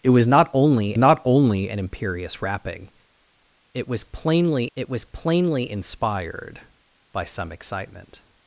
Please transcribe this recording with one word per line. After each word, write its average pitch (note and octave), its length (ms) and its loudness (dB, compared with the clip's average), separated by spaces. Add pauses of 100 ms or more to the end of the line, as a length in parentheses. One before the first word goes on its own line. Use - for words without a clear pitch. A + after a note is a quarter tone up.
It C3 60 4
was A#2+ 180 6
not C#3+ 260 4
only B2+ 440 2
not C3+ 280 4
only A#2+ 440 4
an G#2 100 -6
imperious F#2 600 -6
rapping; F#2+ 500 -8 (840)
it B2+ 140 -8
was A#2+ 180 -4
plainly D#3+ 680 0
it B2+ 140 -8
was B2 180 -6
plainly D#3+ 640 -2
inspired G2+ 920 -6 (520)
by F2+ 120 -6
some E2+ 260 -6
excitement. F#2 680 -12 (260)